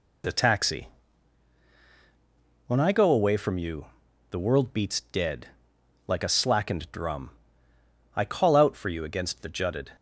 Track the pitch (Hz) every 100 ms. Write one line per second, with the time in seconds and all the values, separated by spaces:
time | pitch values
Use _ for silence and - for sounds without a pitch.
0 | _ _ 92 - 123 104 - 69 - _
1 | _ _ _ _ _ _ _ _ _ _
2 | _ _ _ _ _ _ - 123 165 202
3 | 196 127 101 104 - 92 85 78 71 _
4 | _ _ _ 90 98 139 123 110 101 -
5 | _ 95 85 65 - _ _ _ _ _
6 | - 90 95 - 131 107 - 92 80 87
7 | 82 73 65 - _ _ _ _ _ _
8 | _ - 104 - 180 147 147 - 101 80
9 | 78 90 90 - 82 - 90 80 67 -